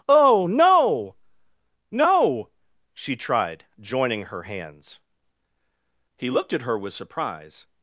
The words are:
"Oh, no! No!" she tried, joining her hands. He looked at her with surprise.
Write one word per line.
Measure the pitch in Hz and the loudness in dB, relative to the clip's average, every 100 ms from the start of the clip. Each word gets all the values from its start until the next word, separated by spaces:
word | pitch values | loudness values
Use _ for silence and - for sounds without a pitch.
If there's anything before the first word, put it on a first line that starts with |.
| - | 4
"Oh, | 294 277 214 175 | 6 6 4 2
no! | 240 349 370 247 135 98 - - _ _ _ _ _ _ | 2 4 4 2 -2 -6 -14 -20 _ _ _ _ _ _
No!" | 226 320 381 220 123 104 _ _ _ _ | -2 2 2 2 -2 -10 _ _ _ _
she | - - | -16 -10
tried, | 127 - 120 87 82 _ _ | -10 -2 -2 -2 -8 _ _
joining | 104 127 127 107 | -8 -2 -2 -4
her | 95 95 | -8 -14
hands. | 90 101 80 73 - - _ _ _ _ _ _ _ _ _ _ _ _ | -12 -12 -12 -18 -20 -20 _ _ _ _ _ _ _ _ _ _ _ _
He | 123 | -4
looked | 127 - | -4 -4
at | 156 | -6
her | 123 110 | -4 -6
with | 98 | -6
surprise. | - - - 139 80 78 - _ _ | -12 -12 -8 -8 -8 -16 -20 _ _